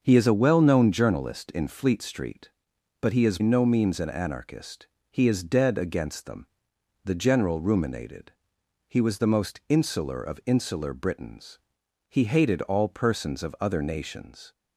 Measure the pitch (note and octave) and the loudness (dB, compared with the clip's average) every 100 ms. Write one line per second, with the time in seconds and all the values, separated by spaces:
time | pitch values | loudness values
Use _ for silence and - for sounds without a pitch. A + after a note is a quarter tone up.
0 | - B2 A#2 G#2 C3 E3 D3+ C3 A#2 F2+ | 8 6 6 4 4 6 6 6 4 4
1 | A#2 D#2 B1 - - E2+ C#2+ - C3+ G#2+ | 2 0 -4 -10 -10 -6 -6 -2 -2 0
2 | - - B1 - - _ _ _ _ _ | -6 -10 -10 -12 -20 _ _ _ _ _
3 | A2+ A#2+ A2+ F2 G#2+ B2 B2 A#2 G#2 F2 | -2 2 2 2 2 2 2 2 2 0
4 | D#2+ C2 F2 C2 - - - - - _ | -6 -4 -6 -6 -12 -16 -16 -20 -20 _
5 | _ - B2 G2 E2+ B2+ C3 G#2 F2+ F2 | _ 0 0 0 0 2 2 0 -4 -4
6 | D#2 - - G1+ - _ _ _ _ _ | -4 -8 -14 -16 -18 _ _ _ _ _
7 | F#2+ F2+ A#2 C3 F#2+ D#2+ F2 G#2 C#2+ B1 | -6 -2 2 2 0 -2 0 0 0 -8
8 | A1+ G1+ - _ _ _ _ _ _ B2 | -14 -18 -20 _ _ _ _ _ _ -2
9 | A2+ G#2 A2 A2 G2 - _ D#3 D#3 - | 0 0 0 0 -2 -12 _ 0 0 -4
10 | C#2+ B1+ - D2 - B2+ - E2+ D2 C2 | -6 -8 -8 -8 -2 -2 -2 -6 -6 -4
11 | F#2 - A#1 A1 - - _ _ _ _ | -6 -6 -12 -16 -20 -20 _ _ _ _
12 | _ C#3 A2 D#3 D3 F2 - G2 G#2+ - | _ -2 2 2 2 0 0 0 -2 0
13 | A#2 - D#2 C2 E2 - G2+ F2 D2 D#2+ | -2 0 -6 -6 -8 -6 -4 -2 -2 -6
14 | D2+ - - - - _ _ | -8 -14 -18 -20 -20 _ _